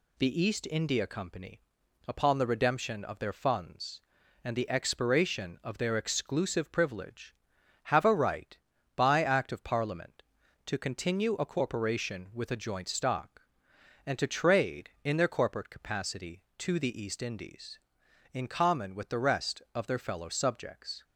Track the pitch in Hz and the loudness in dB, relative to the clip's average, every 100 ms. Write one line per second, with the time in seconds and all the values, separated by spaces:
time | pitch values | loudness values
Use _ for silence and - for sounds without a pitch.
0 | _ _ 131 170 190 208 - 160 160 127 | _ _ 0 4 2 0 -2 -2 2 0
1 | 98 - 92 92 98 104 _ _ _ _ | 0 -4 -10 -10 -14 -18 _ _ _ _
2 | - - 143 139 120 113 123 127 - 107 | -12 2 4 4 2 4 2 2 -6 -8
3 | - 107 107 - 139 113 87 - - - | -10 -6 -6 -2 0 0 -4 -14 -14 -14
4 | _ _ _ _ 123 117 120 127 - - | _ _ _ _ -6 -4 0 0 -2 -2
5 | 120 139 180 - 92 90 120 107 117 110 | 4 4 4 -2 -8 -10 -10 -4 0 0
6 | - - - 139 185 175 151 - 160 107 | 0 -4 -2 -2 0 -2 -2 0 0 0
7 | - - - _ _ _ _ _ - 151 | -10 -14 -20 _ _ _ _ _ 2 4
8 | 147 180 120 80 - - _ _ _ - | 6 4 2 0 -8 -20 _ _ _ 2
9 | 127 147 156 135 - 117 - 117 110 87 | 6 6 4 2 2 -8 0 0 0 -6
10 | - - _ _ _ _ - 139 139 123 | -12 -20 _ _ _ _ -6 -4 -2 -2
11 | 180 190 220 208 151 - 135 120 110 117 | -2 0 0 0 -2 0 0 0 0 0
12 | - 95 92 113 117 117 113 95 92 - | -4 -8 -10 -6 -4 -4 -4 -6 -4 0
13 | 135 92 - - _ _ _ _ - - | 0 0 -4 -20 _ _ _ _ -20 -14
14 | - 135 143 - 165 196 107 73 - _ | -8 -2 -2 2 6 6 4 -4 -16 _
15 | 143 156 170 - 120 110 - - - 104 | -2 2 2 2 0 0 -10 -16 -6 -4
16 | 92 95 87 85 _ - - 170 131 - | -4 -6 -10 -12 _ -6 0 2 0 -2
17 | 101 - 120 107 - - - - _ _ | -8 -6 -6 -6 -10 -12 -16 -16 _ _
18 | _ _ _ 131 127 - 175 160 98 95 | _ _ _ -8 -6 2 4 4 -2 -6
19 | 101 120 139 117 - - - 120 - 127 | -4 0 2 2 -2 -8 -6 -6 -2 -4
20 | - 90 85 - 131 117 - - - - | -2 -6 -4 0 0 0 -12 -12 -12 -12
21 | _ | _